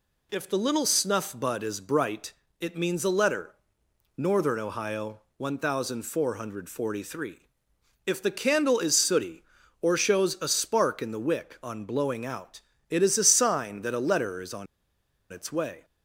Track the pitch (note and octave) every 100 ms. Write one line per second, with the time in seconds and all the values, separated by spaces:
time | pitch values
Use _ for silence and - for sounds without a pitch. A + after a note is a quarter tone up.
0 | _ _ _ F#3+ - G3 A#3+ D4 G#3+ -
1 | F#3+ G3+ - A#2+ C3 A2+ A2 G2 F#2+ D3
2 | B2 G#2+ - _ _ _ E3+ F3 F3 F3
3 | F#3+ F#3 G#3 A2 D#2+ _ _ _ _ _
4 | _ - E3 G3+ D3+ A2+ G#2+ A2 G#2+ G#2+
5 | G#2+ G#2+ _ _ C3+ C#3 D3+ C3+ B2 A#2+
6 | G#2+ E3 C#3 G#2 A2 G2+ F2 - A2+ G#2
7 | G2 E3 B2+ E2+ _ _ _ _ _ _
8 | - F3 G3+ - B3+ D4+ C#4 B3 E3 -
9 | - E3+ F#2+ D#2+ _ _ _ _ E3+ F3
10 | - G3 F#3+ - D3+ - - A3+ D#3 -
11 | A2+ A2 B2+ C#3+ - - B2 A2 G2+ B2+
12 | C#3 A#2 B2 A2+ F2+ - _ _ _ E3
13 | F#3+ A3 G3+ - A#3+ D#3+ A2 G2+ A#2 A#2+
14 | C3+ F#3 A2 F#2 F#2 G#2 G2 _ _ _
15 | _ _ _ F#2 - D3+ C#3+ D#2+ _ _